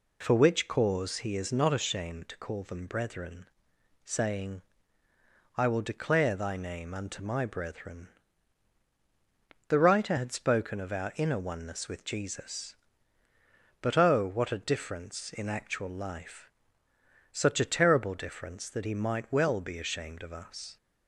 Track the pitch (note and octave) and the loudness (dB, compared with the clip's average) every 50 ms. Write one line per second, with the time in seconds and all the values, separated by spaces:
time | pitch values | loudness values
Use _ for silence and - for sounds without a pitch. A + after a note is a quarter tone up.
0 | _ _ _ _ - - B2 A2+ C3+ E3+ F3 - - - - C3+ A#2 G2+ F#2+ F#2 | _ _ _ _ 2 4 6 8 8 6 6 4 -4 0 2 4 4 4 2 0
1 | F#2 F#2 - - - A2+ G2+ G2 F#2+ - B2+ B2 C#3+ D#3 D3 A#2+ - - - G2+ | -2 -4 -6 -6 -4 -4 -2 -2 -2 -2 2 2 4 4 4 2 0 -2 -4 -4
2 | F2 E2+ E2 E2 D#2+ - - _ - - A2 G2+ F#2 - F#2+ F2+ F2+ F2 - A2+ | -4 -6 -8 -10 -12 -14 -14 _ -8 -6 -6 -6 -6 -8 -8 -8 -8 -6 -4 -4
3 | A#2 A2+ - F2+ F2 E2 E2+ F2 F#2 _ _ _ _ _ _ _ _ _ _ _ | -4 -4 -6 -8 -10 -10 -12 -14 -18 _ _ _ _ _ _ _ _ _ _ _
4 | _ - - - A2+ G#2+ G#2 G2 F#2+ G2 F#2+ F2+ _ _ _ _ _ _ _ _ | _ -6 -2 0 0 0 0 -2 -4 -6 -8 -10 _ _ _ _ _ _ _ _
5 | _ _ _ _ _ _ _ _ _ _ _ - B2 B2 A2+ A2+ G#2+ - A2+ - | _ _ _ _ _ _ _ _ _ _ _ 2 2 4 2 2 0 -2 -6 -6
6 | - - D#3+ D#3+ D#3 B2 G2+ F#2 G#2 G2+ F#2+ F#2 F2+ F2+ F2 E2+ E2 E2+ F#2 F#2+ | 0 2 4 4 4 4 2 0 -2 -2 -2 -4 -4 -6 -6 -8 -8 -8 -6 -6
7 | G2 G2 - - G2 G#2 A#2 C3+ C3 A2 - F#2 F2 E2 - - - F#2 E2+ E2+ | -6 -8 -8 -8 -6 -4 -2 -2 -2 -2 -4 -6 -6 -6 -8 -10 -14 -14 -14 -14
8 | F2 - _ _ _ _ _ _ _ _ _ _ _ _ _ _ _ _ _ _ | -16 -18 _ _ _ _ _ _ _ _ _ _ _ _ _ _ _ _ _ _
9 | _ _ _ _ _ _ _ _ _ _ - _ _ _ D#3 D3 D#3 F3+ G3 G#3 | _ _ _ _ _ _ _ _ _ _ -20 _ _ _ 6 8 8 8 8 8
10 | G#3 - F#3 C3+ B2+ B2 - - _ C3+ B2 A2+ G#2 - A2 G2+ F#2+ F#2 G2+ F#2+ | 4 2 0 0 0 -2 -6 0 _ 4 4 4 4 0 -6 -6 -4 -4 -2 -2
11 | F#2 G2 - - D#3 D#3+ C#3 G2+ F2+ F#2 E2+ E2 E2 E2 D#2+ - - - F#2+ - | -2 -4 -2 -2 0 0 0 0 -2 -4 -6 -6 -8 -10 -8 -8 -8 -8 -8 -8
12 | _ - - G#2+ G2+ F#2 - - - - - - - - - _ _ _ _ _ | _ -6 -6 -4 -6 -6 -8 -10 -10 -10 -10 -10 -10 -12 -16 _ _ _ _ _
13 | _ _ _ _ _ _ _ _ _ _ _ _ _ _ _ _ - B2+ - D#3+ | _ _ _ _ _ _ _ _ _ _ _ _ _ _ _ _ -2 2 4 6
14 | F3 F3 D3 A2+ G2 F#2 F#2+ A2+ B2 - A#2+ G2+ - - C#3+ - - - G2 F2 | 6 8 6 4 2 0 0 -2 0 0 -2 -6 0 0 -2 0 0 -8 -8 -8
15 | F2 A2 - - - - - - G#2 G#2 G#2+ G#2+ - - - - G2+ F#2 F#2 F#2 | -8 -12 -12 -12 -12 -10 -8 -6 -4 -4 -4 -6 -6 -8 -8 -8 -6 -8 -6 -6
16 | G2 F#2+ F2+ D#2+ E2+ - - - - - _ _ _ _ _ _ _ _ _ _ | -6 -6 -8 -8 -12 -14 -18 -18 -20 -20 _ _ _ _ _ _ _ _ _ _
17 | _ _ _ _ _ _ _ - - - - - B2+ - - - E3+ F3 D#3+ C3 | _ _ _ _ _ _ _ 2 2 2 4 2 0 0 2 4 6 6 6 6
18 | G#2+ G2 F#2+ F2+ - E2+ - - - F2 F2 G2 - - - A#2 G2 G#2+ G#2+ G#2 | 4 -2 -6 -6 -8 -10 -8 -10 -10 -10 -10 -10 -12 -6 -6 -4 -2 -2 -2 0
19 | G#2+ A2+ A2+ A2+ A#2 - C3+ C#3 D#3+ D#3+ B2 G2 F2 F#2 F2 E2 E2 - - F2 | 0 0 0 -2 -2 0 2 2 4 2 2 0 -2 -6 -8 -6 -6 -6 -6 -6
20 | D#2+ D#2+ D#2+ E2 F2 E2 E2+ E2 E2+ - - - - - - _ _ _ _ _ | -8 -10 -10 -12 -10 -10 -10 -12 -12 -14 -14 -14 -14 -14 -16 _ _ _ _ _
21 | _ | _